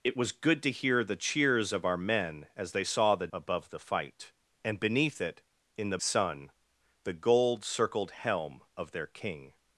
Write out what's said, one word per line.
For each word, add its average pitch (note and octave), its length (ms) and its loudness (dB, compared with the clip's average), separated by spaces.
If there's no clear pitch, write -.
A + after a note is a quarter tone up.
It C3 140 0
was B2 140 0
good D3+ 320 2
to C#3 80 2
hear B2 320 2
the G#2 120 -2
cheers B2 560 2
of F#2+ 140 -2
our F2+ 120 2
men F2+ 580 -2
as F#2 160 -6
they G2 120 0
saw G#2+ 320 4
the F2+ 180 -4
above F2 380 -4
the E2 80 -10
fight, - 540 -6
and A2 160 -2
beneath B2 440 0
it, E2+ 180 -6
in G#2 100 -4
the F#2+ 140 -2
sun, D2+ 480 -2
the F#2+ 100 -4
gold A#2+ 500 4
circled G#2 460 -2
helm D#2+ 540 -4
of E2+ 140 -8
their D#2+ 160 -6
king. D2 480 -12